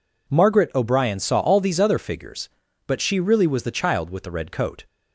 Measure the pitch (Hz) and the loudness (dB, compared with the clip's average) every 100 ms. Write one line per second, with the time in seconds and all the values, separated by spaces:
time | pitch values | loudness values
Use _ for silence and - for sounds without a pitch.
0 | _ _ _ 143 208 208 160 127 113 131 | _ _ _ 4 4 4 2 0 0 2
1 | 123 98 - 113 139 202 190 170 214 151 | 0 -2 0 0 2 2 2 0 0 0
2 | - 80 55 - - _ _ _ - 131 | -2 -8 -8 -14 -16 _ _ _ -6 -4
3 | - 196 175 220 170 131 120 - 180 107 | -2 -2 2 2 2 0 -4 -4 -2 -2
4 | 82 92 90 85 80 - 113 - - _ | -4 -8 -8 -8 -6 -4 -6 -6 -20 _
5 | _ | _